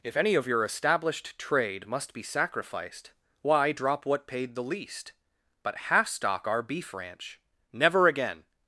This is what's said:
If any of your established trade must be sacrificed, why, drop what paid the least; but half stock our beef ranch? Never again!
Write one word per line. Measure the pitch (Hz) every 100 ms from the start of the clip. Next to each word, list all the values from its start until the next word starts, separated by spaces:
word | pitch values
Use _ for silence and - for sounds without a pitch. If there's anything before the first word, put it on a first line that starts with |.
If | 120 135
any | 208
of | 175 123
your | 117
established | 107 - 147 165 160 151 - -
trade | - 143 110 95 98
must | 127 -
be | 120
sacrificed, | - 143 170 117 - 95 87 - - _ _ _
why, | 143 151 143
drop | 143 151 143
what | 135 139 -
paid | 127 131
the | 120
least; | 123 202 - - - _ _ _ _ _
but | 104 -
half | - 185 220
stock | - 104 95 110
our | 113
beef | 117 156 -
ranch? | 95 90 90 - - _ _ _
Never | 113 160 190 180
again! | 139 120 80 _ _